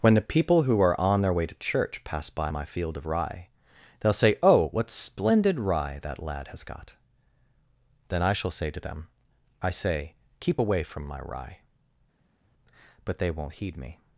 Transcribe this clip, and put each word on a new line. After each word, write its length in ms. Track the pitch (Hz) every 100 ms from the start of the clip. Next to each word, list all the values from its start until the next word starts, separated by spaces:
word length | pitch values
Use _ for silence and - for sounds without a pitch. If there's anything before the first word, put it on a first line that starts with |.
When 140 | 113
the 60 | 110
people 420 | - 156 156 175
who 180 | 131 110
are 180 | 92 -
on 220 | 95 101
their 100 | 98
way 140 | 87
to 100 | 82
church 480 | - - 135 - -
pass 260 | - 76 -
by 220 | - 78
my 160 | 73
field 320 | 73 90 82 73
of 120 | 76
rye 420 | 82 82 - 87 _ _ _ - _
they'll 140 | 107
say: 240 | 104 110 101
'Oh, 260 | 190 135 78
what 220 | 110 117
splendid 680 | - - - 208 226 202 165
rye 420 | 98 82 71 69
that 200 | 71 69
lad 260 | 80 71 69
has 160 | -
got!' 300 | - - - _ _ _ _ _ _ _ _ _ _ _ _
Then 120 | 87
I 120 | 90
shall 180 | 104 90
say 180 | - 78
to 100 | -
them: 280 | - 80 80 _ _ _ _ _
'I 80 | 92
say, 420 | - 95 78 78 _ _ _
keep 220 | - 165
away 240 | 107 95
from 240 | 76 - 71
my 120 | 71
rye!' 400 | 65 64 65 87 _ _ _ _ _ _ _ _ _ _ _ _ - _
But 140 | - 90
they 100 | 90
won't 240 | 80 71
heed 240 | - 98 78
me. 220 | 64 - _